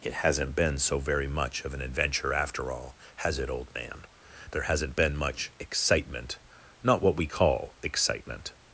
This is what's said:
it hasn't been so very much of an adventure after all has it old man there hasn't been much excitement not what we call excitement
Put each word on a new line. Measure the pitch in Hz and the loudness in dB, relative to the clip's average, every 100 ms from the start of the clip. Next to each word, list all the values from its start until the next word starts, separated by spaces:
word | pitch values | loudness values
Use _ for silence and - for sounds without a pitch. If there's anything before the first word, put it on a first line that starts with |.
it | - | -4
hasn't | - 82 71 69 | 2 4 4 0
been | 65 82 69 | 2 2 2
so | - 71 | 2 0
very | 69 71 69 | 2 0 0
much | 76 67 - | 0 -2 -4
of | 73 | -6
an | 67 | -6
adventure | 65 64 76 67 67 | -4 -2 0 0 0
after | 69 73 - 64 | 0 -2 -4 -4
all | 62 65 - - - | -6 -10 -16 -20 -4
has | 85 67 | -2 0
it | 65 | -2
old | 64 62 | -4 -6
man | 60 60 - - - - - - | -8 -8 -12 -16 -20 -20 -18 -6
there | - | -4
hasn't | - 78 73 67 | 0 0 0 2
been | 78 73 | 2 2
much | 71 - - - | -2 -4 -10 -10
excitement | - - - 80 - 62 62 - - - - - | -6 -2 4 2 2 -10 -8 -12 -14 -20 -20 -4
not | 120 110 | 2 4
what | 95 80 | 4 4
we | 80 | -2
call | - 87 62 - - | 4 4 4 -4 -8
excitement | - - - 57 - 52 - - - | -6 0 0 -2 -8 -12 -12 -16 -20